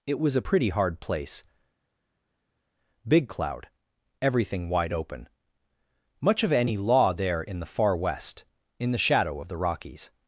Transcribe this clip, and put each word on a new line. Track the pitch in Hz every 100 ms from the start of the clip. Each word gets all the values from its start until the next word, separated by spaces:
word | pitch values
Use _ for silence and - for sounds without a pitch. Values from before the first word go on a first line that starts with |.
It | - 143
was | 156
a | 127
pretty | - 190 113
hard | 95 95 82
place, | - 82 71 - - _ _ _ _ _ _ _ _ _ _ _ _ _ _ _ 113
Big | 165 131
Cloud | - 76 64 - _ _ _ _ _
everything | 135 123 104 92 85
wide | 87 85
open | 82 80 64 - _ _ _ _ _ _ _ _ _
much | 151 220
of | 208
any | 135 117 104
law | 101 131 107
there | 87 95 82
in | - 92
the |
far | 82 - 104 87
West | 87 73 - - _ _ _ _
in | 123
the | 123
shadow | - 135 85 71
of | 82
the | 85
Rockies. | 87 82 73 - - _